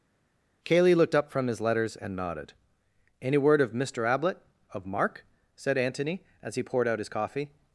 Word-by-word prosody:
Cayley 175 +2 +6
looked 165 -2 +4
up 145 0 +3
from 135 -2 -1
his 115 -2 -3
letters 115 0 0
and 100 -2 -9
nodded. 90 -3 -7 0.7
"Any 135 +3 +2
word 150 +1 +6
of 125 - -1
Mister 125 -2 -3
Ablett, 150 +10 +1 0.3
of 105 -3 -9
Mark?" 95 +1 -2 0.3
said 135 -1 -1
Antony, 140 +8 -2 0.2
as - - -9
he 125 - -1
poured 125 -1 0
out 115 -1 0
his 105 - -7
coffee. 140 +7 -5
130 Hz, 180 wpm, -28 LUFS, 115-145 Hz, 0.7 s, Cayley